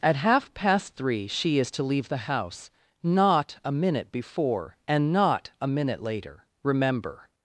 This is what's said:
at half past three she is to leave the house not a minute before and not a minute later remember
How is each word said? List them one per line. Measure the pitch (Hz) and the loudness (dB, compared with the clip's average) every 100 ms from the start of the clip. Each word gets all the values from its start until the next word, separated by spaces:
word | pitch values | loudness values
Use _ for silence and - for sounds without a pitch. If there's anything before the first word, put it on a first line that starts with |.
at | 156 143 | 2 2
half | 190 262 - | 2 2 0
past | - 202 196 - | -2 2 2 0
three | - 131 113 98 | -4 -2 -2 -2
she | - 170 143 | -2 2 2
is | 123 | 0
to | - | -2
leave | 135 139 127 | 0 -2 -2
the | 135 | -6
house | 107 135 90 - - _ _ _ | -2 -4 -4 -10 -20 _ _ _
not | 170 185 196 165 143 - | 0 4 6 4 2 -8
a | 143 | -4
minute | 143 185 135 - | 0 0 0 -4
before | 123 - - 139 107 73 _ - | -8 -6 -2 0 -2 -4 _ -2
and | 151 147 | 0 2
not | 185 190 117 - _ | 2 2 0 -4 _
a | 135 | -4
minute | 143 139 92 | -2 -2 -4
later | 110 107 92 73 _ _ | -6 -6 -8 -18 _ _
remember | 139 135 131 127 82 - - _ | -2 2 2 0 -6 -12 -20 _